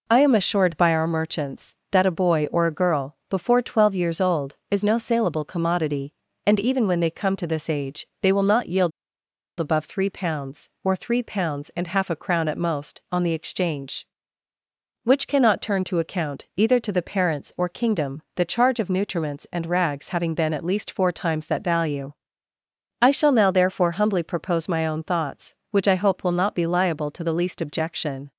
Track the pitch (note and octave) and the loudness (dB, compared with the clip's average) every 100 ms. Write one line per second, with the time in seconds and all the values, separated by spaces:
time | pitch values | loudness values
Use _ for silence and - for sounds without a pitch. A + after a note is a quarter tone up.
0 | _ A#3+ C#4+ A3+ - G3+ F#3 E3 F3 D#3+ | _ 4 6 4 2 2 2 2 2 2
1 | E3 D#3+ D#3+ - C#3 - - _ _ F#3+ | 0 -2 -2 -4 -4 -8 -16 _ _ 2
2 | F#3+ E3+ F3+ D#3+ D3+ E3+ E3 D3+ F3+ D3+ | 2 2 2 2 2 0 0 0 0 0
3 | C3+ _ _ F#3+ - B3 A#3+ - G#3 F#3+ | -2 _ _ -4 2 2 2 2 2 2
4 | E3+ E3 F#3 E3 C#3 - _ G3+ G#3 A3+ | -2 0 0 0 -2 -10 _ 0 2 0
5 | - A#3 G3+ D3+ D3 E3+ E3+ F3 D#3 C#3+ | 0 0 2 -2 -4 -2 0 0 -2 -2
6 | C#3 _ _ _ - G#3 A#3+ C4 G#3 F3 | -6 _ _ _ 0 2 2 0 2 2
7 | E3+ - G3 F#3+ D#3+ D#3+ - D3 C#3 - | 0 0 -2 -2 -2 -4 -2 -4 -4 -8
8 | - _ F#3+ G3 G3 A3 - F#3 F3 - | -14 _ 0 2 2 2 0 0 0 -2
9 | _ _ _ _ _ - D3+ D#3 - - | _ _ _ _ _ -6 0 0 -2 -4
10 | F#3+ - F3+ D3+ C#3 - - _ F#3 F#3+ | -4 -2 -4 -4 -6 -12 -20 _ -2 -2
11 | - A#3+ A#3 G3+ E3+ C#3+ D3 - E3+ F#3+ | 0 -2 -2 -4 -2 -4 -6 -6 -2 -2
12 | F#3+ D#3+ - E3+ D#3 E3+ E3+ D3 D3 - | -2 -4 -2 0 0 0 -2 -2 -6 -12
13 | _ F3+ F3 D#3+ - - F3+ D3 C3+ - | _ -2 0 -2 -4 -2 -2 -2 -6 -10
14 | - _ _ _ _ _ _ _ _ _ | -10 _ _ _ _ _ _ _ _ _
15 | A3 C#4 - C#4 A#3+ F#3+ - G3 F#3 E3+ | 0 0 2 2 2 2 -2 -2 0 -2
16 | E3 F#3+ D3+ C#3 - - A3 B3 A3+ F3+ | -2 -4 -4 -8 -10 0 2 2 2 -4
17 | - G3+ F3+ D3 - - F3+ - A#3+ F#3+ | -2 0 0 -2 -6 -6 -6 -2 -2 0
18 | C#3+ D3 _ - F3+ - B3+ B3 F3 F#3 | -2 -6 _ -4 -2 2 2 0 -2 -2
19 | G#3 E3+ D#3 C#3+ - F3 E3 F3+ E3 C#3 | -2 -2 -4 -6 -8 -6 -2 0 0 -4
20 | - F3 E3+ D#3+ D#3 D#3 E3+ G3+ - - | -6 -2 -2 0 -2 -2 -2 -4 -4 -2
21 | F3+ - F3 D#3+ - D3 F#3 E3+ D#3+ C#3+ | -2 0 -2 -2 -2 -4 0 0 0 -4
22 | C#3 - _ _ _ _ _ _ _ _ | -8 -14 _ _ _ _ _ _ _ _
23 | B3+ C#4 D4 B3 G3 F#3 F#3 - E3+ E3+ | 2 4 4 6 4 4 2 2 0 2
24 | G#3+ F#3+ E3 E3 - E3+ - D#3+ D#3+ D#3 | 0 0 -2 -6 0 -2 0 -2 0 -4
25 | - F3 D3 - - _ _ G3+ G3 F#3 | -2 -2 -2 -8 -18 _ _ 0 2 2
26 | G3 F#3 F3+ F3 G3 - E3+ F3+ F#3 D3+ | 2 2 0 0 0 0 0 2 0 0
27 | D3 - E3 E3 F3+ - D3 - D#3+ - | -6 -4 -2 0 -2 -2 -6 -4 -4 -4
28 | D3+ C3+ C#3+ | -6 -6 -10